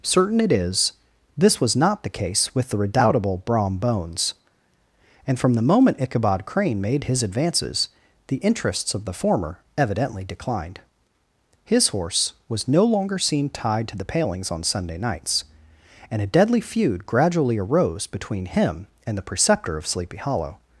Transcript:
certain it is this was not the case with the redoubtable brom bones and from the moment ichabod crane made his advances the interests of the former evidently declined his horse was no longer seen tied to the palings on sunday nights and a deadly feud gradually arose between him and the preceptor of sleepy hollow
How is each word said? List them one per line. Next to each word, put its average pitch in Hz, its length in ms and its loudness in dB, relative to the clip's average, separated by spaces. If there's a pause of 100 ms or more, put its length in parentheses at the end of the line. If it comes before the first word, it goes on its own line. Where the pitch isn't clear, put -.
certain 202 360 2
it 226 120 2
is - 420 2 (440)
this 185 240 4
was 117 140 2
not 175 280 2
the 101 60 -6
case - 460 -2
with 127 140 0
the 110 80 -2
redoubtable 101 600 2
brom 98 400 0
bones 90 560 -2 (920)
and 131 120 0
from 131 140 4
the 113 80 2
moment 196 400 4
ichabod 110 420 0
crane 151 380 -2
made 120 220 -2
his 127 180 -2
advances 110 680 -2 (360)
the 135 120 -2
interests - 580 -2
of 104 100 -6
the 92 80 -6
former 101 460 -2 (180)
evidently 110 460 -2
declined 92 560 -6 (840)
his 240 260 2
horse - 440 -2 (160)
was 110 180 -4
no 156 160 6
longer 196 360 0
seen 143 300 0
tied 110 400 -2
to - 80 -12
the 95 80 -6
palings 92 440 -2
on 80 140 -4
sunday 85 340 -4
nights 98 460 -4 (680)
and 113 100 -2
a 101 80 0
deadly 214 340 4
feud 135 440 -2
gradually 135 540 2
arose 101 480 0
between 95 400 -6
him 101 400 -2 (180)
and 113 100 -4
the 95 120 -8
preceptor - 500 0
of 78 80 -8
sleepy - 320 -6
hollow 90 400 -4 (240)